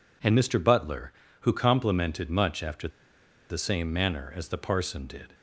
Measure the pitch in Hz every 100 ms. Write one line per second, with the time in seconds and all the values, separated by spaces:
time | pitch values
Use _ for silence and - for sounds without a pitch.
0 | _ _ 110 117 123 107 85 120 76 65
1 | 65 _ _ _ - - 123 131 110 92
2 | 85 80 85 90 95 - 80 73 80 _
3 | _ _ _ _ _ 82 - 92 85 85
4 | 95 76 69 85 - 90 - 95 90 80
5 | 67 - - _